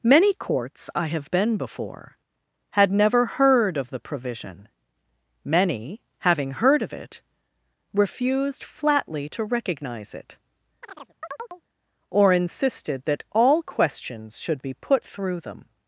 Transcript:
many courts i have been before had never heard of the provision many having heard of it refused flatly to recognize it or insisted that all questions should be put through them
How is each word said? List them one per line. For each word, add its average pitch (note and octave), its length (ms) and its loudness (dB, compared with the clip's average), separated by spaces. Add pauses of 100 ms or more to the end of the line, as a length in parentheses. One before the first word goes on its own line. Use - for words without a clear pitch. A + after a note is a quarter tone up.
many E4 300 6
courts - 600 -4
i E3 120 0
have D3+ 240 -4
been G#3 280 2
before A2 580 -8 (540)
had G3+ 200 6
never G#3+ 360 4
heard A#3+ 500 2
of C3 140 -4
the B2+ 100 -6
provision A2+ 680 -8 (760)
many D#3 560 -2 (200)
having C#3+ 320 0
heard B3+ 300 2
of D3 120 -8
it - 260 -14 (720)
refused C4 720 0
flatly D#3+ 680 -2
to A3+ 100 -4
recognize D3 720 -4
it - 240 -16 (1700)
or G3+ 240 6
insisted - 720 -2
that D3 160 -2 (100)
all C4+ 300 4
questions - 760 -4
should D3+ 200 -4
be C3 140 -8
put - 300 0
through F#3 400 -6
them G2 240 -12 (220)